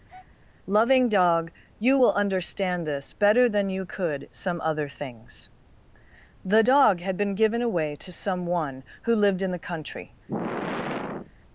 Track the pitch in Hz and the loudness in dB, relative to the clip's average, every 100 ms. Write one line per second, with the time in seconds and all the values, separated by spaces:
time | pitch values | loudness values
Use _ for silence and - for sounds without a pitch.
0 | - 370 - - - _ - 202 233 262 | -20 -20 -20 -20 -20 _ 0 2 4 4
1 | 247 208 180 170 165 - - _ 226 269 | 4 4 4 2 -2 -12 -20 _ 2 4
2 | 240 196 202 185 - - 185 180 156 143 | 4 4 0 0 -2 -2 -2 -2 -2 -4
3 | - - 208 220 247 202 196 190 185 - | -6 2 4 4 4 2 0 -4 -6 -4
4 | 175 139 - - 190 175 160 151 143 - | -2 -2 -6 -6 -4 -2 -2 -2 -4 -6
5 | 135 117 117 - - - - - - - | -10 -10 -8 -8 -8 -14 -20 -20 -20 -20
6 | - - - - 185 214 226 277 254 175 | -20 -20 -20 -12 0 2 4 4 4 2
7 | 180 185 202 196 220 233 240 180 151 147 | -4 -2 -2 2 0 2 -2 0 -2 -6
8 | - 175 202 185 175 175 147 131 - - | -10 -6 -4 -4 -2 -2 -2 -6 -16 -8
9 | - 220 202 185 190 180 - 165 156 - | -2 2 2 2 -2 -4 -6 -8 -6 -10
10 | 90 - - - - - - - - - | -14 -18 -8 -6 -4 -6 -6 -6 -6 -6
11 | - - - - - | -8 -10 -14 -20 -20